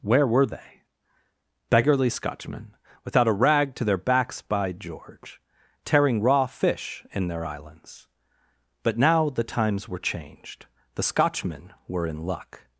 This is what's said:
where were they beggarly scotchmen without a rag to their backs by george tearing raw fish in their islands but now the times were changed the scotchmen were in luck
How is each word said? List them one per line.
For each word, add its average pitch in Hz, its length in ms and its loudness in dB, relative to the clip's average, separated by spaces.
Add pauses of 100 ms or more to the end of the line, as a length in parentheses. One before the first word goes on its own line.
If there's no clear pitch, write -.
where 127 260 4
were 123 180 4
they - 380 -12 (880)
beggarly 131 400 4
scotchmen - 680 -6 (280)
without 123 240 2
a 110 60 4
rag 139 420 2
to 117 100 -4
their 101 120 2
backs 127 440 -2
by 98 320 -2
george - 680 -14 (460)
tearing 143 340 4
raw 131 240 4
fish - 680 -4
in 92 160 -2
their 82 160 -4
islands 76 640 -14 (760)
but 113 160 0
now 156 300 4
the 127 160 -2
times 107 420 -2
were 92 120 -8
changed - 680 -10 (280)
the - 80 -2
scotchmen 92 680 -2 (160)
were 87 200 -2
in 78 180 -6
luck - 400 -8 (140)